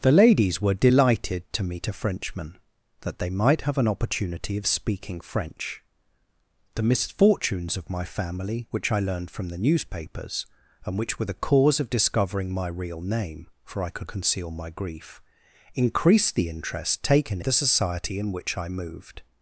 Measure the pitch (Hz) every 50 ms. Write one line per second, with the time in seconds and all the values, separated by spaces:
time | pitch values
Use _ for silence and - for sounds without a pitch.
0 | - 139 139 180 214 247 214 127 104 92 85 - 101 101 98 - - 123 127 135
1 | 135 127 117 - - - 95 90 - _ - - 98 87 87 87 - - 95 -
2 | - 107 90 87 - - - 92 80 78 - - _ _ _ _ _ _ _ _
3 | - 87 85 - 90 90 92 95 107 127 151 - - 147 135 139 123 110 98 -
4 | 120 - - - 104 87 87 82 - - 101 104 101 - - - - - 104 92
5 | - - 90 85 - - - 113 87 78 - - - - - - _ _ _ _
6 | _ _ _ _ _ _ _ _ _ _ _ _ _ _ _ 113 107 113 127 -
7 | - - - - 196 214 208 - - - 101 90 87 85 - 95 - - 95 90
8 | 87 - - - 92 85 90 92 95 98 113 117 113 _ - 107 - - 113 104
9 | 98 98 92 87 90 87 - - 92 87 87 87 101 139 170 156 - - - 87
10 | 80 - _ - 82 - - - - _ _ _ _ _ _ _ - 92 92 98
11 | 117 - - - 110 92 92 _ - - 147 135 135 151 143 - 139 - - 113
12 | - - - 117 101 92 - 98 95 92 95 95 92 87 85 90 90 87 85 82
13 | 87 95 110 117 104 82 78 78 - - _ _ _ - - 101 90 85 - -
14 | 87 - - 98 90 - - 95 87 82 82 80 82 85 82 - 101 90 80 78
15 | - - - - - _ _ _ _ _ _ _ _ _ - 131 123 117 - -
16 | - 165 214 214 - - - - 87 82 80 80 80 - - 85 80 - - -
17 | - - 143 147 143 - 104 90 82 131 123 - 147 131 - - 104 90 87 85
18 | - - 95 98 104 104 92 90 - - - - 85 87 92 92 90 82 82 82
19 | - - - - - _ _ _